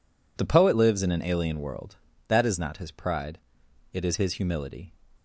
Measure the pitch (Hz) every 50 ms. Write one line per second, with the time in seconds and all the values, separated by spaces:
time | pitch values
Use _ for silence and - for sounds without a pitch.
0 | _ _ _ _ _ _ _ - 98 - - 165 185 196 135 113 113 113 107 95
1 | 95 90 87 82 - 87 90 87 82 80 78 76 71 69 62 - - - - _
2 | _ _ _ _ _ _ 110 113 120 120 95 85 85 71 78 - 87 78 - -
3 | - 92 82 73 71 76 85 - _ _ _ _ _ _ _ - _ _ - 95
4 | 85 90 85 - 98 90 - - 101 87 85 76 71 67 55 62 90 87 - _
5 | - - - _